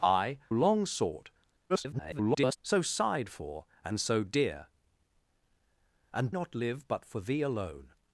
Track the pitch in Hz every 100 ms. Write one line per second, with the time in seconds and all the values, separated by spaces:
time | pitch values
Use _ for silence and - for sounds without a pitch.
0 | 92 92 107 139 - 113 175 220 196 -
1 | 87 78 - _ _ _ _ 185 - 120
2 | - 147 107 135 135 - - 202 165 -
3 | 214 170 110 - 73 76 - _ - 104
4 | - 113 98 143 123 73 - _ _ _
5 | _ _ _ _ _ _ _ _ _ _
6 | _ - 123 185 175 117 117 131 - 104
7 | - 113 98 143 143 113 92 71 69 _
8 | _